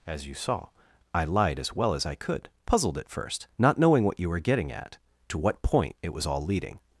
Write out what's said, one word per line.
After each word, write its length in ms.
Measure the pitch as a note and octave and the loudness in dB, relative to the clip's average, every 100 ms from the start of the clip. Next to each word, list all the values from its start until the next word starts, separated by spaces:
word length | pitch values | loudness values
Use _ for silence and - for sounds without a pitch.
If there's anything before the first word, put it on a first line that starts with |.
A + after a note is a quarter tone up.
"As 220 | - D2+ C#2 | -8 -8 -8
you 60 | |
saw, 340 | C2+ - G#2+ - _ _ _ _ | -8 -4 -4 -6 _ _ _ _
I 100 | E2+ | -2
lied 360 | D#2 G2 F#2+ C#2 | 0 2 2 0
as 160 | C2 | -6
well 180 | F#2 A2+ | 0 0
as 120 | D2 | 0
I 100 | D2+ | -4
could, 340 | C#2+ - E3+ - _ | -6 -6 -6 -8 _
puzzled 320 | - A#3 A#2+ C#2+ | 0 2 2 -4
at 120 | - | -8
first, 380 | - - - - - | -10 -8 -10 -10 4
not 220 | B2+ - | 4 6
knowing 240 | E3 C#3+ | 6 6
what 160 | G2+ - | 4 0
you 100 | F2 | -2
were 100 | E2+ | -2
getting 320 | G2 B2+ D2 | 0 0 -2
at, 260 | - - - _ _ _ | -8 -14 -18 _ _ _
to 80 | - | 0
what 240 | F#2+ - | 0 0
point 340 | - D3 D#2 - | 2 2 2 -4
it 120 | F2 | -8
was 140 | - D2+ | -4 -2
all 160 | C#2+ | -2
leading. 360 | D2+ G2 - - _ _ | 0 -2 -2 -14 _ _